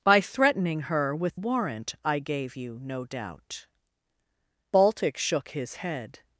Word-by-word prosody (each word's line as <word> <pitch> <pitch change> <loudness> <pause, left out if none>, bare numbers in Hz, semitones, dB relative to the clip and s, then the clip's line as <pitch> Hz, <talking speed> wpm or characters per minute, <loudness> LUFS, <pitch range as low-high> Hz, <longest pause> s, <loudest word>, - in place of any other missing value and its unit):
'By 200 +1 +10
threatening 190 - +3
her 145 -2 0
with 175 +2 -3
warrant 205 - -2
I 150 -1 +2
gave 140 -3 -5
you, 120 -2 -9
no 130 -1 -7
doubt.' 110 - -10 1.1
Baltic 195 - +5
shook 140 - -1
his 135 -5 -6
head. 145 - -7
150 Hz, 130 wpm, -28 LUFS, 130-185 Hz, 1.1 s, By